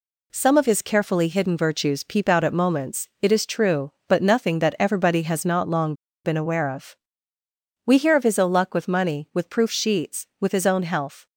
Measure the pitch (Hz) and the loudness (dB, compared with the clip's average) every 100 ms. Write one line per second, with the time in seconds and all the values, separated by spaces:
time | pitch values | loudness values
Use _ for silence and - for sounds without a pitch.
0 | _ _ _ - 262 294 269 202 - 214 | _ _ _ 0 4 4 4 0 0 -2
1 | 202 180 165 190 190 170 160 151 147 139 | 0 0 0 0 -2 0 -2 0 -2 -2
2 | - 208 202 175 160 170 180 156 131 - | -2 -2 2 2 2 0 0 -2 -4 -10
3 | - _ 196 214 - - 208 151 139 _ | -12 _ 0 0 -2 -2 0 0 -4 _
4 | _ 185 190 240 190 165 160 - 202 202 | _ 0 2 2 0 0 -2 0 -2 0
5 | 175 170 160 160 180 175 - 165 156 151 | 0 0 -2 -4 -2 -2 -2 -2 -2 -6
6 | _ _ - 160 156 165 143 135 - _ | _ _ -4 -4 -2 -2 -2 -6 -14 _
7 | _ _ _ _ _ _ _ _ - 269 | _ _ _ _ _ _ _ _ 2 4
8 | 311 302 233 208 185 180 185 180 175 180 | 4 2 2 2 2 2 0 -4 -2 -2
9 | 180 147 151 175 170 - 226 - 220 202 | -2 -4 -4 -6 -4 -2 0 0 -2 -2
10 | 143 - - _ 196 196 190 190 170 170 | -4 -10 -14 _ -2 0 0 0 -2 -4
11 | 143 - _ | -6 -12 _